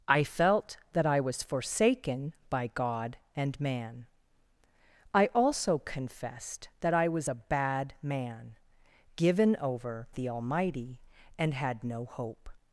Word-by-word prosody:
I 140 +1 +7
felt 185 +8 +3 0.2
that 165 -2 +3
I 145 -2 +5
was 130 -2 -1
forsaken 145 - +1 0.2
by 130 -4 -1
God 120 0 -3 0.2
and 140 -2 -2
man; 120 -3 -4 1.1
I 200 0 +8
also 240 - +4
confessed 130 -2 -8
that 170 0 +2
I 165 0 +5
was 165 -3 -1
a 120 -3 -4
bad 135 0 -1
man, 120 -5 -6 0.6
given 205 +6 +5
over 120 -4 -5
the 130 -1 -5
Almighty, 125 0 -3 0.4
and 160 -2 +1
had 125 -4 -3
no 120 0 -5
hope. 115 -2 -9
135 Hz, 125 wpm, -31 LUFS, 120-165 Hz, 1.1 s, I